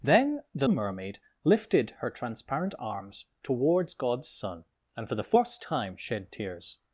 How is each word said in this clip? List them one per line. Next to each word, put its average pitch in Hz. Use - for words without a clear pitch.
Then 269
the 135
mermaid 98
lifted 160
her 123
transparent 135
arms 101
towards 156
God's 127
sun, 90
and 113
for 120
the 107
first -
time 104
shed 104
tears. 90